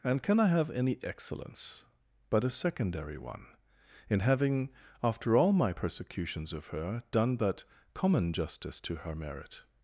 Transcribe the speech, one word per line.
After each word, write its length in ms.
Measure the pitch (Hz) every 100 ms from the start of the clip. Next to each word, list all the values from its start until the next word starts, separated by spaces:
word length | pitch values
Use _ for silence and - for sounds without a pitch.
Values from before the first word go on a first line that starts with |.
And 200 | 131 131
can 160 | - 214
I 80 | 208
have 240 | 170 156
any 260 | - 131 117
excellence, 800 | 90 - - 80 - - - - - _ _ _ _
but 140 | 110
a 60 | 123
secondary 680 | - 175 - 101 82 76 -
one, 260 | 60 - - - _ _ _ - -
in 120 | 101
having, 500 | 110 131 139 135 131 - - -
after 340 | 117 113 120 117
all 160 | 180
my 200 | 196 110
persecutions 840 | 85 87 - 92 - 82 80 78
of 140 | 80 -
her, 340 | 78 85 117 -
done 240 | 113 120 120
but 300 | 101 - - - _
common 380 | - 190 156 85
justice 480 | 82 80 - 78 -
to 140 | - 82
her 180 | 82
merit? 480 | 80 76 69 - - _ _